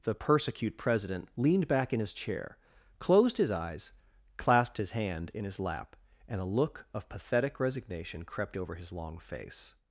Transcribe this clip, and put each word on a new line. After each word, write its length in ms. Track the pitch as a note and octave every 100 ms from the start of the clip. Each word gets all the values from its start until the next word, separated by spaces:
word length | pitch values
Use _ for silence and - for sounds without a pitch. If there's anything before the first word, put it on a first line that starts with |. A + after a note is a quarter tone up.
The 120 | -
persecute 600 | G#2 - D3+ - - A2 -
President 520 | B2 A2+ G2 F#2 -
leaned 320 | - C3+ F#3+ E3+
back 260 | C3+ B2+
in 60 | A#2
his 140 | G#2
chair, 440 | - - F#2 - - _ _ _ _
closed 380 | - F#3+ A#3+ A#3
his 140 | D3
eyes, 400 | F2+ E2 D#2+ - - _ _ _ -
clasped 400 | - A#2+ A#2+ -
his 140 | F#2+
hand 400 | A2+ G#2 E2 E2+
in 120 | -
his 140 | G2 F#2+
lap, 360 | F#2 D#2 - - _ _ -
and 140 | G2+
a 40 |
look 400 | F#2 A2 D#3 - -
of 160 | G#2+ -
pathetic 500 | - - A#2+ C#3 -
resignation 680 | C3 C3 - E2+ E2+ E2+
crept 320 | E2 - G2+ G2
over 180 | E2+
his 160 | E2 E2+
long 280 | F2 D#2+ D#2+
face. 560 | - C2+ - - - _ _